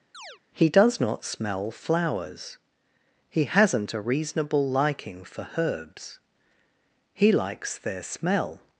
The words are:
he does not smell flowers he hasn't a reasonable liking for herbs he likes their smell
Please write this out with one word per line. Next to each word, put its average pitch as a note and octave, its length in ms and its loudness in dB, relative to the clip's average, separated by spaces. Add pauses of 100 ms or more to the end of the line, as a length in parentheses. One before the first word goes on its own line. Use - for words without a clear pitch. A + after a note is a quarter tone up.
(540)
he E3 160 4
does A#3 300 6
not A2+ 240 -2
smell G#2 480 -4
flowers A2+ 840 -4 (720)
he D3+ 160 0
hasn't C3 480 2
a G#2+ 80 -4
reasonable D3 680 0
liking C3 560 -2
for - 240 -10 (100)
herbs G2 640 -6 (920)
he G#3+ 180 6
likes G#2 460 -2
their F#2+ 260 -6
smell C#3+ 580 -2 (180)